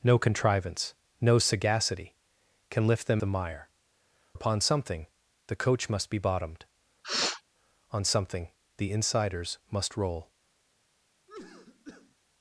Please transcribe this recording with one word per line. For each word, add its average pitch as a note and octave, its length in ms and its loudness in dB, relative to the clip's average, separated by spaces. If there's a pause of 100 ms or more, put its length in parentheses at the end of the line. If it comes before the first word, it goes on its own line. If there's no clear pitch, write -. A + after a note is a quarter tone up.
No B2 140 6
contrivance, G2 760 0 (240)
no A#2 180 6
sagacity G#2+ 760 0 (560)
can A2 160 2
lift A2+ 180 2
them A2 160 2
the G#2 80 -2
mire; F2 420 -4 (640)
upon A2 280 -2
something G2 460 -2 (400)
the G#2+ 100 -6
coach B2+ 320 0
must G2+ 220 -2
be A2 80 -2
bottomed; F2+ 480 -4 (1200)
on G#2 140 -2
something F#2 440 -2 (300)
the G2+ 120 -2
insiders G#2 680 -2 (120)
must G2+ 280 -4
roll. F2 320 -4 (2000)